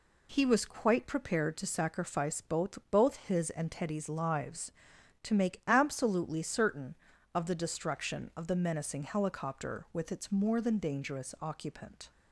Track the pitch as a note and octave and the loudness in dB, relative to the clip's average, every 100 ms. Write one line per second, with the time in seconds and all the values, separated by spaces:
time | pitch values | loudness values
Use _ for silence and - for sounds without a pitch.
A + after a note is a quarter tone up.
0 | _ _ _ - C4+ A#3 - - G#3+ A#3+ | _ _ _ 0 4 4 2 0 4 4
1 | - C#4+ - E3 D#3 D#3+ F#3+ - D#3+ - | 2 -4 0 0 0 -2 -6 -2 -2 -2
2 | E3+ - C#3+ - - D#3+ F#3 - _ G3+ | -4 -2 -2 -4 -2 -2 0 -6 _ 6
3 | C4+ - - F3+ D#3 - E3 - E3 D#3 | 6 2 -2 0 0 -4 -6 -4 -6 -4
4 | - D#3 E3 D#3 C3+ E3 - _ - - | -6 -4 0 0 -2 -10 -12 _ -20 -20
5 | - _ - G#3 F#3 - - A#3+ D4 - | -20 _ 2 4 4 0 4 6 6 2
6 | A#3 F3+ E3 D#3+ E3 - A3 C#3+ C3 - | 2 2 0 -2 -2 0 0 0 -12 -12
7 | - - _ F3 E3+ E3+ E3 - E3 C#3 | -20 -20 _ -4 -2 -2 -2 -4 -4 -4
8 | - - B2 - E3 F3+ F3 D#3+ C#3+ C#3 | -4 -6 -8 -8 -2 0 2 0 -4 -6
9 | C#3+ G#3 G3 - C3+ - C3 A2+ - F3 | -2 0 0 -2 -8 -6 -8 -8 -6 -6
10 | D#3+ F3+ - G3 G#3+ A3+ A#3 G#3+ E3+ C#3 | -6 -8 -2 2 2 2 2 0 0 -4
11 | C#3 C3+ B2+ - D#3 - D3+ - G2+ - | -4 -8 -8 -8 -8 -6 -10 -10 -16 -16
12 | - _ _ | -20 _ _